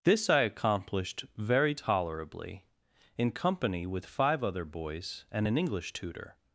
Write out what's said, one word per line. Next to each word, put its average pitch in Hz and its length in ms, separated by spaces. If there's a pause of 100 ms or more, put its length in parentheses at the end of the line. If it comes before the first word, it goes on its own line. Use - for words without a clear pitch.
This 214 280
I 147 100
accomplished 101 840 (120)
very 127 380
tolerably, 85 920 (500)
in 120 160
company 110 520
with 92 200
five 139 400
other 90 180
boys 80 680
and 107 160
an 110 140
English 131 380
tutor. - 420 (180)